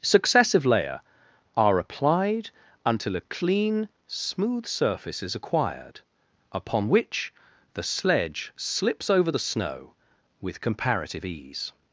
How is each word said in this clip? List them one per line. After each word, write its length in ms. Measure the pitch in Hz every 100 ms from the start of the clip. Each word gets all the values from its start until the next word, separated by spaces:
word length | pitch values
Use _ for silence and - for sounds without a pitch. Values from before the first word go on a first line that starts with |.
Successive 640 | - 196 - 247 240 180
layer 360 | 135 107 71 65 _ _ _ _ _
are 240 | - 107 92
applied 720 | - - 139 170 196 220 214 _ - _
until 300 | - 113 -
a 60 | 90
clean, 680 | _ - 175 202 214 214 214 _ _
smooth 580 | - - - 214 240
surface 560 | 226 - 123 90 82 -
is 140 | 90
acquired, 680 | 107 - 165 110 64 62 - _ _ _ _ _
upon 380 | 98 - 110 104
which 440 | 202 - - - _ - _ _
the 100 | -
sledge 680 | - - 190 147 82 78 -
slips 540 | - - - 208 - -
over 220 | 190 165
the 100 | 143
snow 540 | - 117 85 65 67 _ _ _ _ _
with 200 | 92 -
comparative 640 | 120 107 131 104 76 82
ease." 480 | 92 80 67 - - _ _